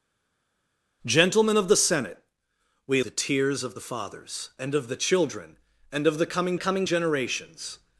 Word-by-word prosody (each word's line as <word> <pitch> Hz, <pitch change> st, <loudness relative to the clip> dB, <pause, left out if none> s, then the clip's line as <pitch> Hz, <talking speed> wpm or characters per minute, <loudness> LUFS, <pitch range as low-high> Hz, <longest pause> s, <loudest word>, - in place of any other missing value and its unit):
Gentlemen 195 Hz, -, +5 dB
of 210 Hz, -3 st, +2 dB
the -, -, +6 dB
Senate, -, -, +2 dB, 0.7 s
we 135 Hz, -1 st, +2 dB
the 125 Hz, -, -2 dB
tears 135 Hz, -2 st, -1 dB
of 125 Hz, -, -9 dB
the -, -, -13 dB
fathers -, -, -9 dB
and 135 Hz, +3 st, -6 dB
of 145 Hz, -5 st, -1 dB
the 130 Hz, -, -6 dB
children 125 Hz, -, -1 dB, 0.3 s
and 145 Hz, +2 st, -2 dB
of 160 Hz, -1 st, +3 dB
the 170 Hz, -, +1 dB
coming 180 Hz, +1 st, -2 dB
coming 190 Hz, +2 st, -1 dB
generations. 165 Hz, -, -2 dB
155 Hz, 150 wpm, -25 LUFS, 135-180 Hz, 0.7 s, the